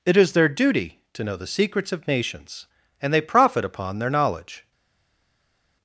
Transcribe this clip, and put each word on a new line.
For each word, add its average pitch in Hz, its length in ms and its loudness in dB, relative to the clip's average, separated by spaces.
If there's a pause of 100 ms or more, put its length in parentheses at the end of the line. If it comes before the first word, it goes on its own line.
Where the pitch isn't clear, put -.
It 180 140 2
is 196 160 4
their 165 160 4
duty 143 540 -2 (100)
to 120 100 -8
know 104 120 -4
the 90 100 -10
secrets 202 460 -2
of 170 160 -6
nations - 580 -4 (340)
and 143 140 -2
they 156 80 4
profit 156 420 2
upon 95 360 -8
their 120 100 -4
knowledge. 131 560 -4 (1200)